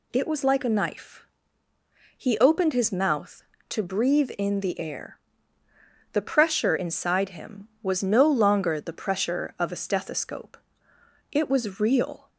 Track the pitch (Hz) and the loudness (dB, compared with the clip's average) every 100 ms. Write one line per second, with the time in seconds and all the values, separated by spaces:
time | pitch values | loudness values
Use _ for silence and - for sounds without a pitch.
0 | _ 254 277 311 269 269 247 214 175 - | _ -2 -2 0 0 0 0 0 -2 -6
1 | - - _ _ _ _ _ _ _ _ | -20 -20 _ _ _ _ _ _ _ _
2 | _ _ 254 226 277 320 330 247 226 180 | _ _ -2 4 4 6 2 0 -2 0
3 | 190 151 180 - _ _ _ - 180 196 | 0 -2 -6 -20 _ _ _ -4 -2 0
4 | 254 285 269 - 202 202 190 - 160 139 | 2 2 0 -2 -2 0 -2 -4 -6 -8
5 | - - _ _ _ _ _ _ - _ | -12 -18 _ _ _ _ _ _ -20 _
6 | _ 208 208 - 320 - 208 165 175 - | _ -4 2 4 4 2 0 0 -2 -4
7 | 175 185 196 175 - - 202 _ 190 185 | -2 -2 -2 -8 -14 -16 -18 _ -4 -2
8 | 190 220 311 262 208 208 185 156 156 - | 2 4 4 4 4 4 0 -2 -6 -8
9 | - 190 - 170 156 - 165 180 - - | -4 -4 -2 -4 -6 -4 -4 -4 -2 -2
10 | - - - - - - _ _ _ _ | -2 -6 -6 -10 -12 -20 _ _ _ _
11 | _ _ _ 285 320 269 226 190 214 262 | _ _ _ -2 2 0 -2 -2 2 2
12 | - - _ | 0 -6 _